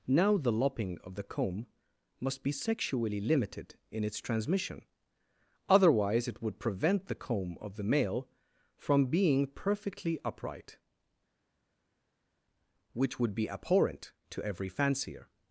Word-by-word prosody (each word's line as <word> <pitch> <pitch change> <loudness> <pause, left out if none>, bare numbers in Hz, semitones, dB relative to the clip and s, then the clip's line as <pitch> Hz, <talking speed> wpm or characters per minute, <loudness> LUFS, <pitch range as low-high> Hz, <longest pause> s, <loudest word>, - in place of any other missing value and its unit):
Now 185 +10 +5
the 135 -9 +1
lopping 110 -6 0
of 95 0 -12
the 100 - -5
comb 100 +3 -3 0.5
must 135 +1 -3
be 140 - 0
sexually 130 - -1
limited 120 0 0 0.2
in 110 0 -3
its 105 0 -2
transmission, 145 - -2 0.8
otherwise 120 - +6
it 120 - -6
would 110 -2 -4
prevent 160 - +1
the - - -4
comb 95 -8 -3
of 105 -2 -9
the 105 - -6
male 120 +1 +1 0.5
from 140 -2 +3
being 145 -3 +4
perfectly 200 +1 -3
upright, - - -7 2.2
which 130 +1 -1
would 120 -4 +1
be 110 +1 -1
abhorrent - - +1 0.2
to - - -6
every 95 -2 -4
fancier. 140 +8 -1
125 Hz, 130 wpm, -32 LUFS, 105-150 Hz, 2.2 s, otherwise